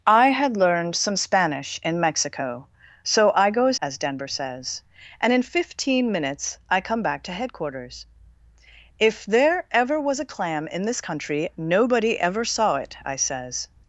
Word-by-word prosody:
"I 230 +5 +8
had 270 -4 +1
learned 170 -2 +2
some 210 +2 +1
Spanish 170 -8 0
in 165 +1 -1
Mexico, 140 -5 -1 0.4
so 215 -2 +5
I 200 +1 +5
goes 250 +3 +2
as 140 -2 -4
Denver 140 0 -5
says, 130 -2 -6 0.4
and 230 +2 +3
in 250 - +5
fifteen 265 -5 -1
minutes 140 -7 -3
I 185 +1 +3
come 225 +4 -3
back - - -3
to 185 - -9
headquarters. 150 - -8 0.9
"'If 220 0 +3
there 300 - +3
ever 250 +7 +3
was 285 -2 -1
a 305 - -5
clam 160 -8 -5
in 170 +4 -6
this 235 +3 -2
country 155 -1 -4
nobody 225 +7 +2
ever 185 +7 0
saw 220 -2 +2
it,' - - -10
I 135 - -5
says. 125 -2 -2
190 Hz, 160 wpm, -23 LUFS, 150-240 Hz, 0.9 s, I